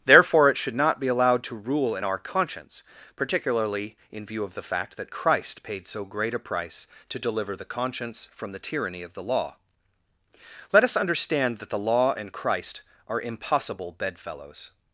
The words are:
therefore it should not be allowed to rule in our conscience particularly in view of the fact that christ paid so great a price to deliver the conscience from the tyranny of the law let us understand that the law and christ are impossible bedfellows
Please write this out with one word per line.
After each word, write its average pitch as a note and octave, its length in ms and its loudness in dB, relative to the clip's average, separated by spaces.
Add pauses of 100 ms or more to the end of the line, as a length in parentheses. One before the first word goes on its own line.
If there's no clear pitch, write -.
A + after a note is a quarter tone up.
therefore D3+ 440 10
it C3 80 2
should - 160 -4
not C#3+ 260 2
be C3+ 80 -2
allowed B2 360 4
to B2 120 -10
rule A#2 400 -2
in F#2+ 100 -4
our F#2+ 140 0
conscience - 680 -6 (320)
particularly A2 800 -2 (140)
in G#2+ 140 -10
view G#2+ 180 -4
of F#2 100 -8
the G2 80 -8
fact - 340 -6
that - 160 -12
christ - 500 0
paid G2 260 -8
so G2+ 180 -6
great G#2+ 280 -2
a A#2+ 60 -4
price - 480 -6 (220)
to C3 100 -6
deliver G#2+ 360 -2
the F#2 100 -12
conscience B2 680 -6
from G2+ 200 -10
the F#2+ 80 -10
tyranny F#2+ 420 -6
of F2 120 -12
the F#2 100 -10
law G2+ 320 -2 (1160)
let G#3+ 120 8
us B3 120 -2
understand C#3+ 640 0
that G#2 120 -16
the G#2+ 80 -2
law A#2 360 2
and G2+ 180 -8
christ - 500 -4 (260)
are A2+ 140 -2
impossible A2+ 720 -4
bedfellows D#2 800 -10 (220)